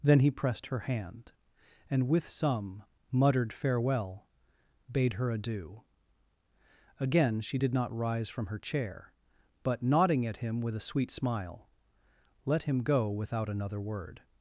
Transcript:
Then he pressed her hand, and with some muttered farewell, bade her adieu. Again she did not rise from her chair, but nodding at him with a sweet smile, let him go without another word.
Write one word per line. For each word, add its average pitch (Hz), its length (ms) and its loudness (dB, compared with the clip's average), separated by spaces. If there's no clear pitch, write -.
Then 143 180 8
he 139 100 6
pressed - 360 -4
her 127 120 -4
hand, 110 520 -6
and 131 200 0
with 160 180 0
some 107 560 -4
muttered 127 420 4
farewell, 120 720 -2
bade 127 240 2
her 123 140 -2
adieu. 107 540 -6
Again 127 420 2
she - 160 -4
did 127 180 2
not 123 220 0
rise 113 340 -2
from 110 180 -4
her 104 120 -6
chair, - 540 -6
but 123 200 -2
nodding 143 440 4
at 107 100 -4
him 117 240 -2
with 117 140 -2
a 107 60 -4
sweet - 300 -2
smile, 101 560 -4
let 156 180 0
him 127 200 2
go 123 260 2
without 107 400 -2
another 101 320 -4
word. 101 400 -8